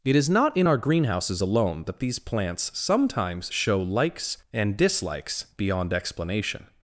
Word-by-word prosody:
It 135 +1 +3
is 145 0 +5
not 230 - +4
in 185 -1 +5
our 160 -4 +5
greenhouses 110 - +1
alone 95 -5 +1
that - - -8
these 125 -2 -3
plants 90 -8 -3
sometimes 95 - 0
show 100 -4 +1
likes 100 - -1
and 105 -3 -1
dislikes 195 - 0
beyond 90 -3 -2
explanation. 90 +3 -3
105 Hz, 150 wpm, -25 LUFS, 90-155 Hz, -, is